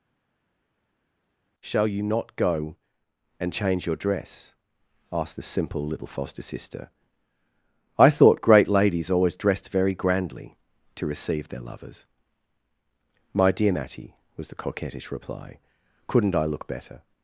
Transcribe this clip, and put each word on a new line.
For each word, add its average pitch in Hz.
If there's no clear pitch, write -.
"Shall 110
you 104
not 107
go 80
and 90
change 95
your 82
dress?" -
asked 80
the -
simple 78
little 76
foster -
sister. -
"I 131
thought 123
great 107
ladies 95
always 90
dressed -
very 95
grandly 90
to 87
receive 73
their 64
lovers." 55
"My 95
dear 101
Mattie," 87
was 80
the -
coquettish 69
reply, 50
"couldn't 104
I 78
look 76
better?" -